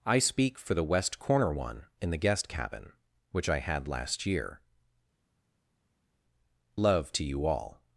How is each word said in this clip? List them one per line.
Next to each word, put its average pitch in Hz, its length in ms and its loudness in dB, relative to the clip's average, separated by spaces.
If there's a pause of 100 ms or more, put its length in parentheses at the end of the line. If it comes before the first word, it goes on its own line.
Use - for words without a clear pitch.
I 113 120 4
speak 131 400 2
for - 160 -4
the 82 100 2
west 90 360 0
corner 131 340 2
one 60 300 -6 (180)
in 90 80 -2
the 85 80 0
guest 101 300 2
cabin, - 460 -8 (400)
which 90 140 0
I 76 120 2
had 71 280 -4
last 64 380 -6
year. 78 360 -2 (2250)
Love 98 380 2
to 78 120 -4
you 69 200 -2
all. 60 380 -2 (140)